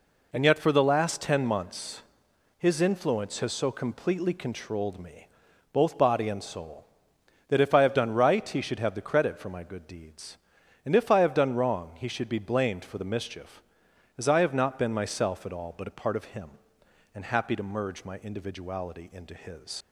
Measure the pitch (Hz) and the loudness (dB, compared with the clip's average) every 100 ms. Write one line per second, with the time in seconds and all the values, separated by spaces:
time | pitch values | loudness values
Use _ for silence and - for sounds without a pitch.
0 | _ _ _ 127 147 156 156 143 139 147 | _ _ _ 2 4 4 4 4 6 4
1 | 165 - - 143 123 101 90 - - - | 2 -4 0 0 2 -2 -2 -12 -12 -14
2 | - _ _ _ _ _ 175 151 180 190 | -20 _ _ _ _ _ 0 2 0 2
3 | 156 110 101 - 123 - 139 - 127 - | 0 -2 -2 -4 -4 -2 -2 -2 -6 -2
4 | - 185 180 180 127 110 - 107 101 87 | -2 0 0 -2 -6 -8 -4 -2 -2 -6
5 | 87 - - _ _ _ _ - 160 - | -14 -18 -20 _ _ _ _ 2 2 4
6 | 127 117 107 101 - 98 80 73 _ _ | 4 4 -2 -4 -8 -12 -12 -16 _ _
7 | _ _ _ _ _ 139 139 143 135 139 | _ _ _ _ _ 4 6 8 6 4
8 | 113 110 127 202 - 143 - 117 113 98 | 2 4 4 4 -2 -6 -4 -2 -2 -4
9 | - 151 120 85 104 90 85 92 80 87 | 0 2 2 -4 -10 -10 -12 -14 -14 -18
10 | 80 - - - _ _ _ _ 131 196 | -18 -20 -20 -20 _ _ _ _ 2 2
11 | 233 202 170 139 135 120 127 98 82 82 | 6 6 6 4 2 2 0 -2 -6 -10
12 | 120 - 117 113 98 123 127 90 - 101 | -10 -6 -4 -4 0 0 2 -2 -8 -8
13 | 95 117 - - - - _ _ _ _ | -4 -4 -4 -12 -16 -20 _ _ _ _
14 | _ - 120 156 175 135 131 131 120 110 | _ -4 2 4 4 2 0 0 -2 0
15 | 104 - 104 92 95 87 85 - 95 - | -4 -2 -2 -2 -8 -10 -10 -10 -12 -4
16 | 113 107 - 113 78 71 _ _ _ _ | -2 -2 -6 -12 -12 -18 _ _ _ _
17 | _ 104 95 120 - 110 98 104 101 90 | _ -14 -2 -2 0 -4 -4 -6 -6 -8
18 | 95 95 104 101 98 95 90 92 90 85 | -12 -12 -10 -8 -8 -10 -8 -6 -8 -10
19 | 87 92 85 87 - 82 - - - | -16 -16 -16 -16 -14 -16 -14 -14 -12